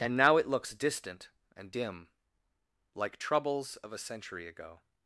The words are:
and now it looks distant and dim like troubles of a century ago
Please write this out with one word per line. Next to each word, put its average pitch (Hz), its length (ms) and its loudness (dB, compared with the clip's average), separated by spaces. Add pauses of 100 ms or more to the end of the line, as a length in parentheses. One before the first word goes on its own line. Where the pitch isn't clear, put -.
and 120 160 0
now 147 200 10
it 160 100 2
looks 131 260 -2
distant 104 560 -4 (260)
and 98 160 -14
dim 98 380 -6 (840)
like 104 240 -4
troubles 143 600 0
of 107 160 -12
a 107 100 -10
century 95 440 -10
ago 82 340 -14 (240)